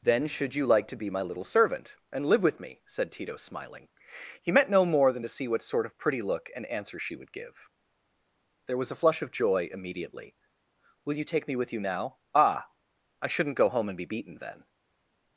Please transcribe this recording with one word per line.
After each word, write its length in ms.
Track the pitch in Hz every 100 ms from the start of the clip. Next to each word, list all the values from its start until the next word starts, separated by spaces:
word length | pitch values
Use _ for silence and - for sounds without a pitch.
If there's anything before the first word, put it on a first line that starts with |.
"Then 240 | 113 120 147
should 280 | - 135
you 100 | 135
like 220 | 131 110 104
to 80 |
be 160 | 127 104
my 100 | 95
little 220 | 90 87
servant, 520 | - 220 208 73 - - _
and 140 | 135
live 160 | 143 214
with 180 | 175 -
me?" 220 | 73 64 _
said 240 | - 92
Tito, 240 | - 90
smiling. 540 | 73 - - - - - _ - - - -
He 100 | -
meant 180 | 202 190
no 140 | 196
more 300 | 175 147 135
than 100 | 123
to 80 | 117
see 200 | - 127
what 120 | 113
sort 240 | - 120
of 120 | 113 _
pretty 240 | - 135
look 280 | 98 85 -
and 100 | 127 110
answer 340 | 110 101 92
she 160 | - -
would 160 | -
give. 360 | - 60 - - _ _ _ _ _ _ _ _ _ -
There 100 | 127
was 140 | 127
a 80 | 127
flush 240 | 160 156
of 80 | 139
joy 380 | - 113 95 87
immediately. 640 | 101 90 87 80 62 53 _ _ _ _ _ _ _
"Will 120 | - 151
you 80 |
take 240 | 147 160 143
me 80 | 127
with 180 | 120
you 60 | 113
now? 400 | 98 90 113 _ _
Ah! 360 | 143 135 80 - _ _ _ _ _
I 40 | 135
shouldn't 300 | - 147 127
go 120 | 107
home 200 | 120 104
and 80 | 90
be 80 | 85
beaten 320 | 110 175 -
then." 280 | - - _ _ _ _ _ _ _